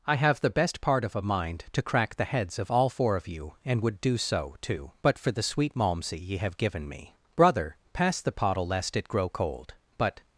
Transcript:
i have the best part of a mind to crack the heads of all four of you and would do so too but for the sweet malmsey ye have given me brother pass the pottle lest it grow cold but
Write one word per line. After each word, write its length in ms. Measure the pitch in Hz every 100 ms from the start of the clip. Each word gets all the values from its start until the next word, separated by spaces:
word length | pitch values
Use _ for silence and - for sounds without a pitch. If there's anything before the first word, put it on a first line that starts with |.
| -
i 80 |
have 260 | 147 151 143
the 80 | 127
best 320 | 147 165 -
part 240 | - 135
of 100 | 110
a 60 | 104
mind 440 | 101 98 82 85 -
to 100 | -
crack 320 | - 127 110
the 100 | -
heads 320 | 107 131 92 -
of 140 | 95
all 180 | 120 131
four 300 | - 123 95
of 100 | 92
you 280 | 82 76 -
and 180 | 135 120
would 180 | 113 104
do 160 | 131 120
so 380 | - 92 69 -
too 320 | - 87 71 _
but 160 | 147 -
for 140 | 131
the 100 | 110
sweet 320 | - - 147
malmsey 460 | 123 101 87 - 82
ye 160 | 90 95
have 200 | 101 85
given 320 | 107 90 73
me 280 | 76 78 _ _
brother 420 | - 175 113 76 - _
pass 280 | - 180 -
the 100 | -
pottle 360 | - 101 92 87
lest 300 | 92 - 117
it 120 | -
grow 200 | 107 90
cold 460 | - 87 64 - - _ -
but 240 | 110 - _